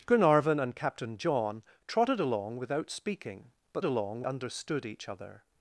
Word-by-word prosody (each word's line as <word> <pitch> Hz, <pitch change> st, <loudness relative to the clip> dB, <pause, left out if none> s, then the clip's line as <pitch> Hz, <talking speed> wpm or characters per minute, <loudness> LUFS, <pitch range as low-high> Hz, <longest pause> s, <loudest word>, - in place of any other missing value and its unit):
Glenarvan 155 Hz, -9 st, +7 dB
and 125 Hz, -3 st, -2 dB
Captain 130 Hz, -5 st, -4 dB
John 105 Hz, +1 st, 0 dB, 0.3 s
trotted 240 Hz, +4 st, +3 dB
along 110 Hz, -1 st, -1 dB
without 140 Hz, +5 st, -3 dB
speaking, 125 Hz, -, -7 dB, 0.2 s
but -, -, -3 dB
along 105 Hz, +4 st, -1 dB
understood 130 Hz, +1 st, -4 dB
each 110 Hz, -1 st, -9 dB
other. -, -, -12 dB
130 Hz, 140 wpm, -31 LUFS, 110-155 Hz, 0.3 s, Glenarvan